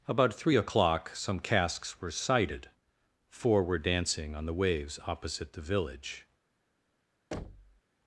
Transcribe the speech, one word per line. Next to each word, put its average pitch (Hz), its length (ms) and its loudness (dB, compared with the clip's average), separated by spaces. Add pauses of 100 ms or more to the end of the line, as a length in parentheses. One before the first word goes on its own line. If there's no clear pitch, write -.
About 123 260 4
three 156 240 2
o'clock 98 600 4
some 95 260 -4
casks - 600 0
were 85 120 -8
sighted, 95 580 0 (580)
four 104 360 2
were 85 160 0
dancing 82 560 -2
on 78 100 -6
the 82 80 -4
waves 85 540 -2
opposite - 460 -8
the 85 80 -12
village. 78 680 -4 (1800)